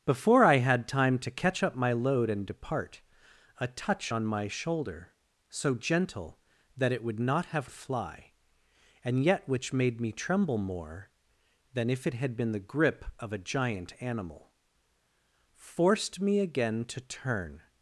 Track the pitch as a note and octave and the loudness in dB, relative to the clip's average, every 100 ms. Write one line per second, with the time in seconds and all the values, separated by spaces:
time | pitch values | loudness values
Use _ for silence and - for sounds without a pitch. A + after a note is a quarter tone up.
0 | - C3 - B3+ G3+ C3+ B2+ B2 A2+ C3 | 0 2 6 8 8 8 6 2 2 2
1 | C3 B2+ B2+ - F#3 F#3 F#3 B2+ B2 A#2+ | 4 2 -2 -2 -2 0 -2 2 0 2
2 | C3 C3+ A2+ G2+ G2 G2 - D3+ F2 - | 2 2 2 0 -4 -10 -4 -4 -4 -14
3 | _ _ - - _ - B2+ - - G3 | _ _ -20 -20 _ -6 -6 -4 -2 -2
4 | - A2+ A2 G#2+ G#2 - E3 E3 A#2 D#2+ | -2 -2 0 -2 -2 -4 -4 -4 -4 -8
5 | F2+ _ _ _ _ - - A#2+ - E3 | -16 _ _ _ _ -4 -2 -2 0 0
6 | F3+ G#2+ D#2+ - _ _ _ - B2+ B2 | 0 -4 -12 -16 _ _ _ -2 -2 0
7 | A#2 G#2+ B2 D3 F3 D#3 B2 - - B2+ | -4 -2 0 0 -2 -6 -6 -16 -6 -6
8 | F2 - - _ _ _ _ _ _ _ | -6 -12 -20 _ _ _ _ _ _ _
9 | B2 B2+ D3 G3 - B2+ - C3 B2+ A#2 | -2 2 2 2 0 -4 0 0 0 0
10 | A#2 - - F#3+ F#3 A2+ F#2+ F2+ D#2 E2+ | -6 -4 -2 0 2 0 -2 -4 -8 -14
11 | G2 _ _ _ _ _ _ B2+ A#2 B2+ | -16 _ _ _ _ _ _ -4 -2 -2
12 | E3 A#2 C3+ A2+ A#2 G#2+ G2 C#3 D#3 - | -4 -2 -4 -2 -2 -2 -4 2 2 2
13 | - - G#2+ G#2 F2 C#3 B2 G2 F2 - | -12 -10 -8 -8 -4 -2 0 -2 -8 -10
14 | B2 A#2 F2 C#2+ - _ _ _ _ _ | -6 -6 -6 -12 -20 _ _ _ _ _
15 | _ _ _ _ _ _ - - F3 G#3+ | _ _ _ _ _ _ -12 2 2 4
16 | - - G3+ G3+ F#3+ C3+ A2+ A2 A#2 - | -2 -4 0 2 0 0 0 -2 -4 -10
17 | - - C3 A2 E2 D2 _ _ | -12 -8 -4 -4 -4 -12 _ _